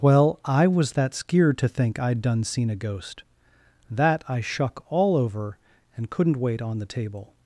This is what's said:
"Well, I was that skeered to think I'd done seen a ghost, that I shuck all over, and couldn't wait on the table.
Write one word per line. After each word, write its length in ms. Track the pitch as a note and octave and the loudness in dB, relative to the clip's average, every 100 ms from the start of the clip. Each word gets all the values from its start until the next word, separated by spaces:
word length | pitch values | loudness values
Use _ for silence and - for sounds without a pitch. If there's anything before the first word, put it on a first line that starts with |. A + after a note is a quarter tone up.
"Well, 380 | C#3+ C#3 D3 - | 6 6 4 0
I 240 | - C3+ F3+ | -2 2 4
was 260 | F3+ C#3+ | 2 0
that 200 | - C3 | 0 -2
skeered 460 | - - F3 D#3+ C3 | -4 0 4 4 2
to 80 | B2+ | -2
think 320 | - A#2+ G#2+ | 0 -2 0
I'd 220 | B2 A#2+ | -2 0
done 220 | B2 A2+ | 0 0
seen 280 | A2 - A#2 | -2 -2 -2
a 40 | |
ghost, 460 | G2+ A2 G2 - - _ _ _ _ _ _ _ | -4 -6 -8 -12 -18 _ _ _ _ _ _ _
that 340 | A2 D#3 D#3+ - | 0 2 0 -4
I 140 | B2+ | -6
shuck 420 | A2 - C3+ - _ | -4 -2 -4 -4 _
all 260 | E3 G3 | 0 2
over, 420 | E3 A#2+ G#2 G#2 - _ _ _ | 2 0 -4 -10 -12 _ _ _
and 140 | - A2+ | -12 -8
couldn't 300 | - E3+ C3+ | 0 0 0
wait 220 | B2 A2+ | -2 -2
on 180 | A2+ A2+ | -6 -6
the 80 | G2+ | -6
table. 460 | B2+ G#2+ G2+ G2 _ | -8 -8 -10 -16 _